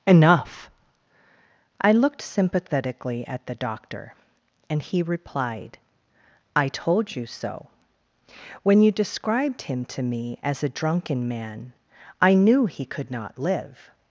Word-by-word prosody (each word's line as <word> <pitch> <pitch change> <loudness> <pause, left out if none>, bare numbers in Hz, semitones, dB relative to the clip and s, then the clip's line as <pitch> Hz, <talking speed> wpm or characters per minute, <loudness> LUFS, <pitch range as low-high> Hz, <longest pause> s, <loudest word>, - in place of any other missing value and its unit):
"Enough." 175 -2 +7 1.1
I 205 - +7
looked 275 +6 +3
sympathetically 135 - -2
at 130 -2 -8
the 125 - -7
Doctor, 110 -4 -8 0.5
and 150 -1 -1
he 180 +4 -2
replied, 140 -9 -5 0.8
"I 145 -2 +3
told 200 +9 -1
you 125 -2 -6
so. 115 - -9 1.0
When 200 +1 +7
you 215 0 +7
described 225 +6 -2
him 125 -2 -5
to 135 - -8
me 120 -1 -4
as 145 0 -3
a 145 - +1
drunken 155 -3 -2
man, 115 0 -8 0.5
I 185 +1 +8
knew 225 +7 +6
he 145 -8 -6
could 130 +1 -8
not 115 -5 -8
live. - - -5
145 Hz, 130 wpm, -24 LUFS, 125-190 Hz, 1.1 s, I